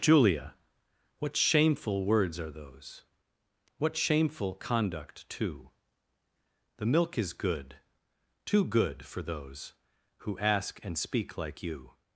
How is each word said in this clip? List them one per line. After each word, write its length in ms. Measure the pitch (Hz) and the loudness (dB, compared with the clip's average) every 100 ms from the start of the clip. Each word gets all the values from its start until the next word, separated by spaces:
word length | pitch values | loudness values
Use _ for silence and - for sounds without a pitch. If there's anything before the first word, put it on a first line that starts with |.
"Julia, 540 | - 156 113 76 67 - _ _ _ _ _ _ | 8 8 8 4 -6 -16 _ _ _ _ _ _
what 180 | 147 - | -6 -2
shameful 680 | - 151 156 147 - 98 | 2 4 4 2 -2 -2
words 340 | 95 110 92 80 | 2 2 2 -2
are 100 | 80 | -8
those! 540 | 73 71 67 - - _ _ _ _ _ _ _ _ | -10 -16 -16 -18 -20 _ _ _ _ _ _ _ _
What 180 | 151 | -4
shameful 600 | - - 156 156 - 95 | -2 2 2 2 0 -4
conduct 760 | 92 - 117 104 82 76 - - | -4 -2 0 0 -4 -10 -18 -16
too! 400 | - 101 71 64 _ _ _ _ _ _ _ _ _ _ - | -4 -4 -4 -14 _ _ _ _ _ _ _ _ _ _ -4
The 100 | 110 | 0
milk 320 | 151 170 - | 2 2 -2
is 140 | 92 | -4
good, 420 | - 95 78 69 - _ _ _ _ _ _ | -2 -2 -2 -6 -18 _ _ _ _ _ _
too 220 | - 208 | 0 2
good 400 | 143 113 87 69 | 4 2 2 -2
for 160 | - - | -10 -8
those 520 | 80 78 69 69 - _ _ _ _ _ | -6 -6 -8 -12 -14 _ _ _ _ _
Who 140 | - 95 | -8 -2
ask 400 | 104 101 - - | 0 0 -2 -10
and 140 | 101 82 | -8 -6
speak 400 | - 120 98 - | -2 -4 -4 -6
like 240 | 78 76 | -8 -6
you. 300 | 85 73 65 _ _ | -8 -8 -12 _ _